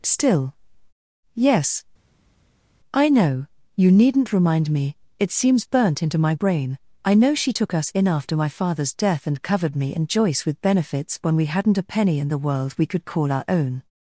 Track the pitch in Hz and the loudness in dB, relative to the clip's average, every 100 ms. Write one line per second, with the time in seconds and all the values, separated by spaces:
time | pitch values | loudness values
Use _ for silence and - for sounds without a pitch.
0 | - - 277 170 131 _ - - - _ | -6 0 2 2 -2 _ -20 -20 -20 _
1 | _ _ _ - 269 214 139 - - - | _ _ _ 0 2 2 -2 -8 -12 -20
2 | _ _ _ _ _ _ _ _ _ 277 | _ _ _ _ _ _ _ _ _ 0
3 | 302 269 165 131 139 - - - 185 190 | 2 4 2 0 -8 -18 -12 2 6 6
4 | 254 269 247 196 170 160 151 147 139 - | 6 2 0 2 2 2 0 -2 -2 -6
5 | - _ - - 254 254 - 254 214 147 | -20 _ -4 0 2 2 2 0 2 0
6 | 156 160 156 156 196 170 131 135 - - | -2 0 0 0 0 0 -4 -8 -14 -6
7 | 190 208 254 294 - - 208 165 - 190 | 2 4 4 2 -2 -2 -2 -2 -2 0
8 | 190 156 - 156 151 - 180 151 139 - | 0 0 -2 -2 -2 -2 -4 -2 -4 -2
9 | 208 156 - 139 - 196 165 139 135 165 | -2 -2 -4 -6 -2 -2 -2 -2 -4 -4
10 | 160 214 214 143 - 151 196 196 151 139 | -2 0 0 0 -4 -2 0 0 0 -6
11 | 147 - 165 160 156 170 214 196 185 220 | -6 -6 -2 0 0 0 0 0 -2 -2
12 | 202 147 143 147 143 135 135 - 160 175 | 0 0 -2 -4 -2 -2 -4 -2 -2 -2
13 | - 170 143 135 - 180 135 127 _ _ | -4 -4 0 -2 0 -2 0 -4 _ _